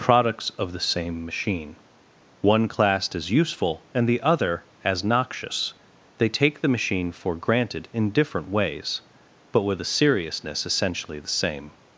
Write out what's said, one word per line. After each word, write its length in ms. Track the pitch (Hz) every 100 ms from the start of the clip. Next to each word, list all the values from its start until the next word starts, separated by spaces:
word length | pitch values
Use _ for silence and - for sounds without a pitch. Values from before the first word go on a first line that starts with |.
Products 480 | - 120 117 110 - -
of 140 | 92
the 80 | 87
same 480 | - 92 85 85
machine, 500 | 82 - - 87 76 - _ _ _ _ _ _
one 300 | 101 110 113
classed 480 | - 104 98 - 90
as 140 | 78
useful 580 | 123 165 - 90 78 _
and 140 | 127 120
the 140 | 120
other 420 | 143 170 92 85 - _
as 180 | 101 92
noxious, 720 | 101 120 127 - - - - - _ _ _ -
they 100 | 113
take 320 | - 147 147
the 100 | 147
machine 400 | 120 - 95 87
for 240 | - 92
granted 540 | 78 - 117 117 80 -
in 200 | 117 107
different 360 | 107 151 90 80
ways, 540 | 104 90 76 - - _ _ _ _ _
but 120 | 113
with 180 | 101 92
a 40 |
seriousness 800 | 90 - 147 113 80 - 76 73
essentially 540 | - - 98 87 - 76
the 80 | 73
same. 460 | - 90 73 76 - _